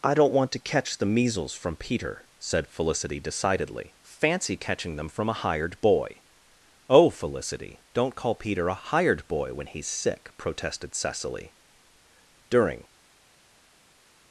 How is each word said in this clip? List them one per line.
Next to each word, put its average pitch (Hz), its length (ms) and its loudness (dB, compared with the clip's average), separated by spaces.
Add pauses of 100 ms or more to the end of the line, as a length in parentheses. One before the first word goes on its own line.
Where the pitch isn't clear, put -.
"I 139 120 4
don't 147 180 6
want 131 200 4
to - 140 -8
catch - 300 0
the 113 80 0
measles 107 480 2
from 85 220 -4
Peter," - 500 -6 (140)
said 82 260 -2
Felicity 76 540 -2
decidedly. 73 800 -4
"Fancy 156 560 -2
catching 90 380 -6
them 76 120 -6
from 107 220 -4
a 110 100 -4
hired 85 400 -4
boy!" 87 440 2 (640)
"Oh, 156 220 10
Felicity, - 680 -8 (120)
don't 123 220 -2
call 117 180 -2
Peter 92 340 -2
a 92 140 -4
hired 147 460 2
boy 69 260 -2
when 71 140 -8
he's - 200 -10
sick," - 500 -4
protested - 580 -8
Cecily. - 580 -6 (960)
During 87 380 4 (1400)